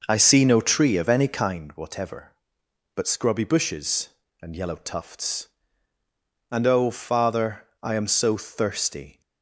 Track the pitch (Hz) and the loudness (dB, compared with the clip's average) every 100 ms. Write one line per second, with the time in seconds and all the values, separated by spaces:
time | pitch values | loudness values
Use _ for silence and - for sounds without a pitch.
0 | - 110 - 139 131 113 - - 151 92 | 0 2 6 6 6 4 4 2 2 2
1 | 82 123 139 - 104 87 76 73 80 - | 2 2 2 0 -4 -4 -12 -12 -12 -10
2 | 95 - - _ _ _ _ _ _ - | -10 -10 -18 _ _ _ _ _ _ -8
3 | - - 120 107 107 160 - 78 69 - | -6 -2 0 0 0 0 0 -8 -6 -6
4 | - _ _ _ 85 80 90 78 - 85 | -8 _ _ _ -14 -8 -8 -8 -8 -10
5 | - - - - - _ _ _ _ _ | -10 -12 -8 -8 -12 _ _ _ _ _
6 | _ _ _ _ _ 120 120 127 123 - | _ _ _ _ _ 0 2 4 2 -4
7 | - 120 117 113 110 104 _ _ 117 110 | -2 2 2 0 -4 -6 _ _ -4 -2
8 | 104 - 113 107 - - 104 - - 71 | -2 0 0 -2 -6 -4 -4 -2 -8 -8
9 | 69 _ _ _ | -16 _ _ _